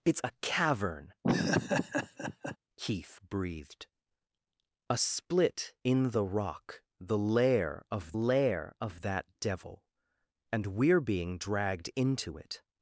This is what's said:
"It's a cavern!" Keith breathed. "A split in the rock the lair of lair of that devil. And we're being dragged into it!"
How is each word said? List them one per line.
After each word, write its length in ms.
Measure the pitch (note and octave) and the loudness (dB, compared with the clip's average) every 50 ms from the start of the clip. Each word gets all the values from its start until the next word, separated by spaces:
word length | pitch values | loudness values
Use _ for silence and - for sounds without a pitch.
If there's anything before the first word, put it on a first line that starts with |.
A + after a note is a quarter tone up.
| _ | _
"It's 180 | E3+ D#3 - - | 2 2 2 0
a 80 | A#2+ _ _ | -2 _ _
cavern!" 720 | - - - F3+ F3 D#3 C#3 G2+ G2+ F2+ D#2+ C#2+ C#2+ - - _ - - - - - - - - - - F#3+ - - - - - - - _ - - - - _ - - - _ _ _ _ | -4 -2 0 2 2 2 2 2 0 -2 -4 -6 -12 -16 -20 _ 0 2 2 2 2 2 2 0 2 2 0 0 0 0 -4 -4 -4 -4 _ -8 -8 -8 -8 _ -12 -12 -12 _ _ _ _
Keith 440 | - - - A2 F2+ - - - - | -8 -4 -4 -4 -4 -4 -12 -20 -20
breathed. 640 | G2 - G2+ G2 F#2 F2+ E2 D#2 D2 - - _ - _ _ _ _ _ _ _ _ _ _ _ _ _ _ _ _ _ _ _ _ _ | -12 -6 -4 -2 -2 -2 -4 -8 -10 -14 -16 _ -20 _ _ _ _ _ _ _ _ _ _ _ _ _ _ _ _ _ _ _ _ _
"A 80 | B2 | -2
split 800 | - - - - - _ _ E3+ F3+ E3+ - - - - - _ _ _ | -2 -2 -4 -4 -8 _ _ 4 4 4 4 2 -4 -14 -14 _ _ _
in 260 | B2+ B2+ C3 C3 B2+ | 2 4 4 2 2
the 140 | A2 A2 G2+ | 2 0 0
rock 580 | F#2 F#2+ G#2+ G2+ F2+ D2 - _ - - - _ _ _ _ | 2 0 0 -2 -2 -6 -8 _ -18 -20 -20 _ _ _ _
the 200 | F#2+ F2+ A2 G#2 | -4 -2 0 2
lair 680 | G#2 G#2 A2 A#2 B2 C3 C3 A2 F2 D2+ C#2+ - - _ | 2 4 4 4 6 6 4 4 2 0 -4 -8 -8 _
of 240 | - G#2 D#2+ D#2+ D#2+ | -6 -6 -6 -4 -4
lair 640 | A2 A2+ A#2+ B2+ C#3 C#3 B2 G2 E2 D#2 - - _ | 0 2 2 4 4 4 2 0 0 -4 -8 -10 _
of 220 | A#2 G#2+ F2+ F2 | -8 -8 -8 -6
that 240 | - G2+ F#2+ F#2 - _ _ _ | -4 -2 -2 -4 -4 _ _ _
devil. 460 | - A2 F#2 F2+ - - - _ _ _ _ _ _ _ _ _ _ _ _ _ _ _ | -4 -4 -4 -4 -8 -16 -18 _ _ _ _ _ _ _ _ _ _ _ _ _ _ _
And 160 | - A2+ G2 | -4 -2 -2
we're 340 | G2+ F#2+ G#2+ B2+ D#3+ F3+ F3 | -2 0 2 4 4 4 4
being 360 | C3+ A2 G2+ F2+ E2+ F2 F2+ | 2 0 0 0 0 -2 -4
dragged 540 | F2 - G2+ G#2 G2+ G2+ G2 F#2+ F2 E2 - _ | -6 -4 -2 -2 0 0 0 -2 -4 -6 -6 _
into 440 | C3+ B2+ C3 C3+ C3 - - - D#2 | 0 0 0 0 -2 -4 -10 -10 -12
it!" 240 | - _ - - _ _ _ _ | -12 _ -16 -16 _ _ _ _